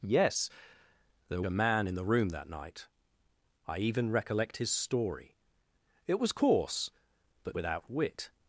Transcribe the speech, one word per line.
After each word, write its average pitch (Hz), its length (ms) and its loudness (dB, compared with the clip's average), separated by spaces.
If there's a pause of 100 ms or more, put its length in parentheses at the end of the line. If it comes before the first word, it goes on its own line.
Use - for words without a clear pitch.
Yes; 135 480 2 (800)
there 90 160 -2
a 92 60 0
man 107 360 2
in 92 80 -4
the 92 100 -4
room 110 260 2
that 76 180 -8
night. 80 380 -12 (800)
I 82 120 -4
even 113 320 0
recollect 107 480 0
his 117 120 -2
story. 92 680 -2 (720)
It 185 120 0
was 233 140 0
coarse, - 580 2 (520)
but - 140 -8
without 85 340 -4
wit." - 420 -4 (180)